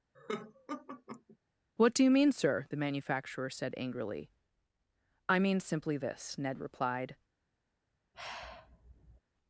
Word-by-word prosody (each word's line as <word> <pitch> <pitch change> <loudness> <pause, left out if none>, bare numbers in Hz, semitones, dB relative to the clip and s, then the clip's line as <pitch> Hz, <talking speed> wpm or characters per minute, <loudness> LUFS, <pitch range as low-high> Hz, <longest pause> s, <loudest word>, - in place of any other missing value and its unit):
"What 230 +2 +7
do 270 - +5
you 260 - +8
mean, 275 +2 +7
sir?" 230 - +1
the 145 - -5
manufacturer 140 -2 -3
said 130 - -6
angrily. 125 -1 -6 1.0
"I 185 - +6
mean 190 0 +3
simply 155 -4 -3
this," 140 - -7
Ned 135 -2 -4
replied. 125 -1 -4
145 Hz, 95 wpm, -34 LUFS, 130-190 Hz, 1.0 s, you